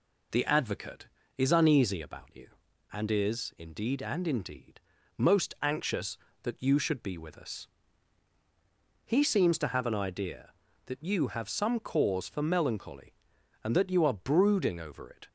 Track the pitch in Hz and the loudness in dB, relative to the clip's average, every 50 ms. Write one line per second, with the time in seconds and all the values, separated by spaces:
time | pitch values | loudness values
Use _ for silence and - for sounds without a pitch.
0 | _ _ _ _ _ _ - 120 - - 147 151 135 104 101 - - 76 67 - | _ _ _ _ _ _ -2 0 2 2 0 0 0 -2 -6 -6 -6 -14 -14 -14
1 | - _ _ _ _ _ _ - 131 131 170 165 160 156 151 143 127 95 98 82 | -18 _ _ _ _ _ _ -2 2 2 4 6 6 6 6 6 4 4 0 -6
2 | 76 73 - 69 65 - _ 65 64 - _ _ _ _ _ _ _ _ - 104 | -6 -8 -12 -14 -14 -16 _ -20 -20 -20 _ _ _ _ _ _ _ _ -6 -4
3 | 107 104 110 104 101 104 117 113 - - - - 82 82 76 - 104 120 135 131 | -2 0 2 2 2 0 0 -2 -8 -10 -10 -12 -14 -12 -6 -4 -4 -4 -4 -4
4 | 123 104 123 170 180 170 139 113 90 - 76 65 - - _ - _ _ _ _ | -4 -6 -4 -4 -2 -2 -2 -2 -4 -6 -12 -14 -16 -20 _ -20 _ _ _ _
5 | _ _ _ - 117 160 202 196 - - - _ 139 147 151 - - - - 92 | _ _ _ 2 4 4 4 4 2 -4 -6 _ -2 -2 -2 -2 -4 -4 -4 -4
6 | - - - _ _ _ _ _ - - - _ 127 131 139 147 - - 147 - | -6 -8 -12 _ _ _ _ _ -8 -8 -6 _ 2 2 2 2 2 -2 -4 -4
7 | - 98 90 82 80 78 - - - - - - - _ _ _ _ _ _ _ | -4 -8 -8 -8 -10 -12 -14 -14 -14 -14 -14 -14 -14 _ _ _ _ _ _ _
8 | _ _ _ _ _ _ _ _ _ _ _ _ _ _ _ _ _ _ _ _ | _ _ _ _ _ _ _ _ _ _ _ _ _ _ _ _ _ _ _ _
9 | _ - 220 277 294 - - 208 185 170 165 - - - - 127 120 120 110 104 | _ 0 2 2 2 4 4 4 4 4 4 2 -2 0 0 -2 0 0 0 0
10 | 98 95 90 - 98 87 71 64 67 - _ _ _ _ _ _ _ - 131 _ | 0 -2 -2 -4 -4 -4 -6 -10 -14 -20 _ _ _ _ _ _ _ -10 -10 _
11 | 147 175 208 190 147 110 - 120 113 - - - 208 226 247 226 _ - - 160 | -4 -2 0 0 0 0 -2 -6 -6 -6 -4 -2 0 0 0 -2 _ -2 0 2
12 | 127 104 95 92 - - - 151 147 160 180 180 160 135 113 101 - - 69 69 | 2 2 0 -2 -4 -6 -4 -4 -2 0 0 0 0 0 -2 -2 -6 -10 -14 -14
13 | 67 - _ _ _ _ _ _ _ _ _ _ _ 113 120 170 190 180 185 180 | -16 -20 _ _ _ _ _ _ _ _ _ _ _ 0 2 2 2 2 2 4
14 | 160 143 120 98 _ 131 143 170 202 208 208 190 139 110 87 85 82 78 71 - | 4 4 2 0 _ 2 4 4 6 4 4 2 0 -2 -2 -2 -8 -10 -10 -12
15 | 67 62 - _ - - | -14 -14 -14 _ -20 -20